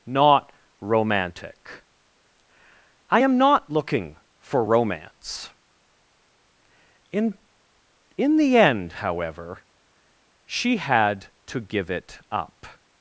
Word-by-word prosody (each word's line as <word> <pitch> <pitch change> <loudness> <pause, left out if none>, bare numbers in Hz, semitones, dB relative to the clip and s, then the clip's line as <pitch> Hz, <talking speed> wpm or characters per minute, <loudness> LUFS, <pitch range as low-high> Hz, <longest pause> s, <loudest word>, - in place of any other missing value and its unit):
Not 140 +1 +4 0.3
romantic." 105 -4 -3 1.3
"I 220 - +6
am 260 +2 +4
not 270 - +4
looking 140 - -3 0.2
for - - -2
romance." 110 -6 -2 1.6
In 205 +2 -2 0.8
In 305 +3 +3
the 270 -6 +5
end, 105 - +3
however, 85 0 -7 0.8
she 245 0 0
had 105 - +1 0.2
to 130 - -7
give 100 -3 -5
it - - -8
up. - - -7
115 Hz, 90 wpm, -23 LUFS, -, 1.6 s, I